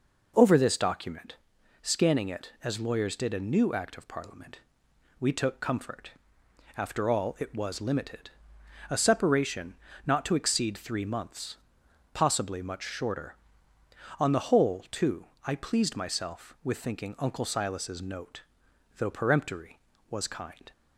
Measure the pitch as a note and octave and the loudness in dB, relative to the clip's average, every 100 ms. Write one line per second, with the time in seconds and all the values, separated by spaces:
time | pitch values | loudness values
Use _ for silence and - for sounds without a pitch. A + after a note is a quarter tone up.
0 | _ _ _ - A3+ D#3 B2+ - F#2+ - | _ _ _ 8 10 10 6 2 0 -2
1 | F#2 E2 - - _ _ _ _ - - | -8 -10 -14 -20 _ _ _ _ -6 2
2 | E3 C#3+ F#2+ F2+ - - A#2+ A2 A#2 A#2 | 4 4 0 -8 -12 -8 -8 -4 -2 0
3 | G#2 - A#2+ G2+ G2 F3 A3+ A2 F2 - | 0 -2 -2 -2 0 2 2 0 -6 -14
4 | - - - - - - _ _ _ _ | -12 -12 -12 -18 -20 -20 _ _ _ _
5 | _ _ B2+ C#3 C3 - - B2+ - - | _ _ -2 0 -2 -2 -4 -2 -4 -16
6 | - - _ _ _ _ - - G2+ - | -18 -20 _ _ _ _ -16 -8 -6 -2
7 | G#2+ A2+ F#2 - C3+ A2+ G2+ F2+ G#2+ C#3 | 2 2 0 -4 -8 -4 -6 -4 -2 -2
8 | - - - _ - - - - - C#3 | -4 -16 -20 _ -20 -20 -20 -20 -6 0
9 | - A3 F3 C#3 C#3 - E2+ - - - | 2 4 4 4 2 -6 -10 -16 -20 -8
10 | - D3 - D#3 - - A#2 G2+ - A2 | -2 0 2 0 2 0 0 -4 -6 -4
11 | G2 A2+ F2 - - - _ _ _ _ | -2 -4 -6 -12 -14 -14 _ _ _ _
12 | _ - D3+ - G2 F#2 F#2 F#2 - - | _ 2 2 2 -2 -6 -6 -8 -8 -4
13 | B2 F#2+ D#2 - _ _ _ _ _ - | -4 -4 -8 -16 _ _ _ _ _ -20
14 | - - C#3 C#3 - A#3+ B2+ F#2 - - | -20 0 2 2 4 6 6 0 -8 0
15 | D#3 F2 - _ - C#3+ - A3+ A3 A2 | 0 0 -10 _ -6 -6 0 0 0 -2
16 | F2+ - F2+ E2+ - - C3 A#2+ C3 G#2 | -6 -6 -6 -10 -18 -8 -6 -4 -6 -6
17 | G2+ G2+ C3 - A#2+ A#2 G2 F#2 - F2+ | -8 -4 -4 -2 -4 -2 -2 -4 -8 -8
18 | F#2 F#2 F2 - _ _ _ _ _ - | -8 -8 -10 -18 _ _ _ _ _ -4
19 | G#2+ - A2+ D3 - F2 D#2+ - _ _ | -4 0 2 2 2 -10 -12 -20 _ _
20 | _ A2 - - E2 - - _ _ | _ -6 -6 -8 -12 -14 -20 _ _